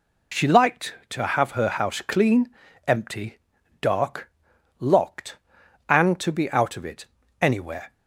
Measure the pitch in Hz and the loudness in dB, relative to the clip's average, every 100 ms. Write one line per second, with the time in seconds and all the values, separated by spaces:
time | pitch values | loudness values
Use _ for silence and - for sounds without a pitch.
0 | _ _ _ - 143 202 254 - - - | _ _ _ -4 4 6 4 -2 -16 -16
1 | _ - 101 - 139 - 110 - 104 - | _ -6 -4 0 -2 0 -2 -2 -4 -6
2 | - 185 220 240 240 _ - _ - 117 | -4 2 4 4 0 _ -20 _ -2 -2
3 | 107 107 110 _ _ _ _ _ 113 98 | -2 -12 -12 _ _ _ _ _ -2 0
4 | 139 - - _ _ _ _ _ 127 175 | -2 -6 -20 _ _ _ _ _ 2 2
5 | - - - - _ _ _ _ - 147 | 0 -10 -20 -20 _ _ _ _ 0 2
6 | 180 180 - 160 151 127 117 - 82 - | 4 0 -4 -4 -2 0 -2 -4 -14 -14
7 | - _ _ _ 160 110 82 80 - _ | -20 _ _ _ 0 0 -6 -12 -14 _